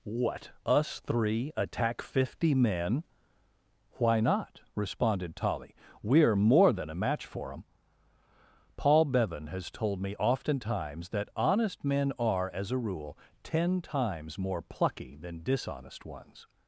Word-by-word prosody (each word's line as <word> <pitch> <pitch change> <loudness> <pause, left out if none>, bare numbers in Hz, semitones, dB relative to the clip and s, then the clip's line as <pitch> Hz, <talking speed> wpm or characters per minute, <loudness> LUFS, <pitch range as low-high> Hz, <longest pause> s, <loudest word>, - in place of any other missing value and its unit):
"What! 115 +2 -3 0.2
us - - +2
three 115 +5 -1
attack 115 0 -1
fifty 135 +4 +1
men?" 110 - +2 0.9
"Why 115 -2 +3
not?" - - 0 0.2
responded 100 -4 -1
Tolly, - - -3 0.3
"We're 120 -2 +6
more 130 - +7
than 95 -8 -4
a 80 - -8
match 90 - -1
for - - -8
'em. - - -12 1.1
Paul 150 +2 +6
Bevan 120 - 0
has 95 +2 -7
told 100 -4 -2
me 100 +1 -4
oftentimes 115 - -1
that 105 -1 -3
honest 210 -1 +1
men 140 -1 +1
are, 95 -6 0
as 100 +3 -5
a 130 - +1
rule, 90 - -5 0.2
ten 175 +3 0
times 100 - -4
more 95 -2 -2
plucky 70 -3 -3
than 85 +1 -10
dishonest 135 +5 -4
ones. - - -14
110 Hz, 135 wpm, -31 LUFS, 95-135 Hz, 1.1 s, more